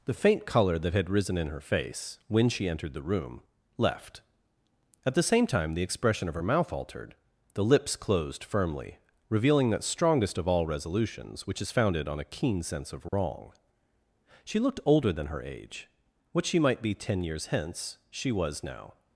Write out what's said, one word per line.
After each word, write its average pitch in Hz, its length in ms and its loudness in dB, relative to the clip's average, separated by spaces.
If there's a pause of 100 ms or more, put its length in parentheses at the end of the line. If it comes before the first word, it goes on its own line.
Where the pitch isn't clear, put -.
The 131 100 -2
faint - 320 4
colour 92 320 4
that 85 140 0
had 95 180 0
risen 98 260 2
in 82 100 0
her 71 140 -8
face, - 560 -4 (100)
when 113 220 6
she 104 180 -2
entered 78 260 -4
the 69 100 -10
room, 71 400 -4 (340)
left. - 440 -2 (840)
At 131 80 0
the 175 80 4
same 233 240 4
time, 80 280 0
the 87 100 0
expression 104 440 0
of 80 60 -4
her 82 80 -4
mouth 135 320 0
altered. 67 400 -10 (400)
The 101 100 -2
lips 135 320 4
closed 80 480 -2
firmly; 76 540 -2 (320)
revealing 127 400 4
that 104 140 0
strongest 151 560 2
of 82 80 0
all 87 180 4
resolutions 78 800 -4
which - 160 -6
is 101 100 -6
founded 87 360 2
on 76 120 -4
a - 140 -10
keen 101 300 0
sense - 300 -8
of 69 120 -14
wrong. 78 480 -4 (920)
She - 140 -6
looked 233 280 0
older 143 280 6
than 76 140 -4
her 65 160 -8
age: 60 440 -14 (440)
what 170 160 -2
she - 100 2
might 143 240 4
be 104 140 0
ten 95 280 -2
years 80 300 -4
hence, 87 460 -6 (100)
she - 220 -4
was 85 320 -2
now. 55 320 -12 (200)